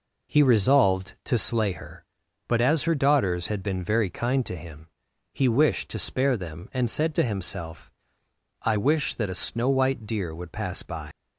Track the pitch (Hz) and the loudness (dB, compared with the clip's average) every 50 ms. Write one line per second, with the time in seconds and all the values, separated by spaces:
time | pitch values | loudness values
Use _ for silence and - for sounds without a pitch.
0 | _ _ _ _ _ _ - 147 147 131 117 104 95 127 139 143 110 95 95 95 | _ _ _ _ _ _ 2 4 6 6 6 4 6 4 4 6 6 4 2 0
1 | 95 - - _ _ - 127 110 - - 117 113 107 101 87 - 76 76 78 - | -4 -10 -16 _ _ 0 0 2 2 2 2 0 0 0 -2 -6 -10 -12 -14 -16
2 | _ _ _ _ _ _ _ _ _ - 120 113 117 131 160 151 - 165 165 127 | _ _ _ _ _ _ _ _ _ -2 0 2 2 2 2 2 2 0 0 2
3 | 135 143 147 139 104 92 87 87 - - 107 101 90 104 95 92 90 95 107 117 | 2 4 4 4 2 2 0 -2 -2 -4 -4 -2 -2 -2 -2 -2 -2 0 0 0
4 | 107 90 - - 117 123 131 135 120 - 95 78 82 85 76 76 78 _ _ _ | 0 -2 -4 -4 -2 0 0 0 0 -2 -6 -6 -8 -10 -12 -12 -16 _ _ _
5 | _ _ _ _ _ _ _ - 139 123 113 131 156 123 95 - - - - 110 | _ _ _ _ _ _ _ 0 0 2 4 4 4 2 2 -2 -6 -6 -4 -2
6 | - - - 127 135 139 127 104 90 80 78 82 95 - - 131 123 117 - - | -2 -2 -2 0 0 0 0 -2 -4 -6 -8 -10 -12 -6 -2 -2 0 0 0 0
7 | 151 165 151 - 147 113 104 95 95 - - 95 82 82 82 - - - _ _ | -2 -2 0 -2 0 0 -2 -2 -2 -2 -2 -4 -6 -8 -10 -12 -18 -20 _ _
8 | _ _ _ _ _ _ _ _ _ _ _ _ - 120 110 104 101 135 160 156 | _ _ _ _ _ _ _ _ _ _ _ _ -2 0 0 2 2 2 0 0
9 | - - - - 110 92 90 - - - - 113 117 131 135 131 131 135 135 120 | -2 -6 -2 -2 -2 -2 -2 -2 -2 -2 -2 -2 0 0 2 2 0 0 -2 -4
10 | 110 104 113 104 92 82 80 82 90 82 - 104 107 92 87 - - - 85 80 | -6 -4 -4 -2 -2 -4 -4 -8 -8 -8 -6 -4 -4 -4 -4 -6 -6 -6 -8 -8
11 | 76 80 - _ _ _ _ | -8 -10 -14 _ _ _ _